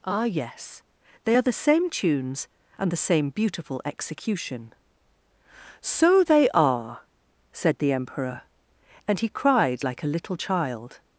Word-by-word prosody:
Ah, 200 Hz, +4 st, -1 dB
yes, 155 Hz, -, -5 dB, 0.4 s
they 230 Hz, +2 st, +4 dB
are 250 Hz, -, +6 dB
the 250 Hz, -, +1 dB
same 315 Hz, +7 st, +3 dB
tunes, 140 Hz, -, -2 dB, 0.3 s
and 195 Hz, -2 st, -1 dB
the 170 Hz, -, -2 dB
same 155 Hz, -4 st, +1 dB
beautiful 170 Hz, -10 st, -4 dB
execution."" 145 Hz, -, -6 dB, 1.1 s
So 365 Hz, +3 st, +5 dB
they 300 Hz, -5 st, +6 dB
are," 125 Hz, -7 st, +1 dB, 0.5 s
said -, -, 0 dB
the 140 Hz, -1 st, +1 dB
Emperor, 130 Hz, -1 st, -5 dB, 0.6 s
and 205 Hz, -2 st, 0 dB
he 225 Hz, -, 0 dB
cried 220 Hz, -, +2 dB
like 130 Hz, +1 st, -4 dB
a -, -, -1 dB
little 170 Hz, +4 st, -4 dB
child. 140 Hz, -, -4 dB
165 Hz, 135 wpm, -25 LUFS, -, 1.1 s, are